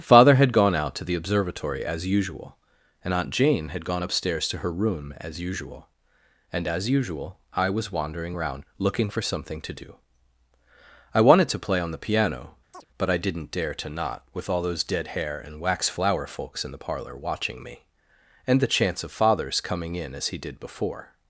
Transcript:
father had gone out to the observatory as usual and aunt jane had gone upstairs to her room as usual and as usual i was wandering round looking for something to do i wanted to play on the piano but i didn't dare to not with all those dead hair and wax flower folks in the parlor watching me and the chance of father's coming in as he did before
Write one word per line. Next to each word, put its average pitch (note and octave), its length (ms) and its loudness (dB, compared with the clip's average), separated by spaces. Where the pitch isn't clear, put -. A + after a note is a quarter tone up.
father B2 340 10
had C3+ 160 6
gone G2+ 220 6
out D2+ 220 -2
to D#2+ 100 -8
the F2 100 0
observatory E2+ 720 -2
as E2 220 -4
usual F#2 500 -2
and F2+ 80 -2
aunt F2+ 160 -2
jane G#2 400 2
had E2 160 -6
gone F2+ 180 -2
upstairs F2 480 -2
to F2 100 -6
her E2+ 120 -2
room E2 480 -2
as E2 220 -10
usual F2 460 -8
and F2 160 -2
as F2+ 200 -2
usual F#2 480 -2
i F#2 160 2
was G#2 220 -4
wandering E2 460 -4
round C#2 280 -4
looking G2 320 0
for A2 120 -2
something D#2+ 400 -6
to - 120 -10
do - 220 -14
i A2 80 4
wanted D#3+ 260 8
to G2 120 -4
play F#2 200 0
on E2+ 120 -2
the D#2+ 60 -6
piano F2+ 580 0
but F#2 100 0
i F2+ 80 2
didn't E2+ 340 -4
dare D#2+ 240 -4
to - 140 -10
not D#2 420 -6
with - 160 -8
all F2+ 140 0
those F2 220 -2
dead E2+ 260 -2
hair D2+ 300 -6
and D2+ 200 -12
wax F2+ 300 0
flower F2 380 0
folks - 360 -10
in C#2 80 -8
the C#2 60 -12
parlor C#2 400 -8
watching G#2+ 460 -6
me B2 220 -16
and C3 160 4
the C3 60 2
chance - 360 0
of - 80 -10
father's G2 480 2
coming E2+ 360 -4
in D2+ 180 -6
as C#2 140 -8
he F2 100 -6
did D2 220 -8
before - 540 -8